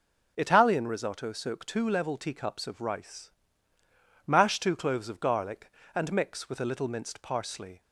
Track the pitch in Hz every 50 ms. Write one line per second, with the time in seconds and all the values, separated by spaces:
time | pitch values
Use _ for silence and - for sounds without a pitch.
0 | _ _ _ _ _ _ _ - 151 - 170 208 240 240 196 139 117 117 113 101
1 | 104 104 98 - - 113 107 - - 131 113 - - - - 220 233 226 202 180
2 | 165 156 147 - - 160 131 - - 104 - - - - 101 - 113 113 104 95
3 | - - - - - - _ _ _ _ _ _ _ _ _ _ _ _ _ _
4 | _ _ _ _ _ - 139 170 196 208 - - - 196 165 - - 151 131 123
5 | 107 113 104 - - 135 120 107 95 98 110 _ - _ _ - - - _ 180
6 | 165 147 190 196 156 - - - - _ 127 - 131 120 131 - 139 120 120 113
7 | 110 - - - - - 131 120 110 - - - 104 92 92 - _ _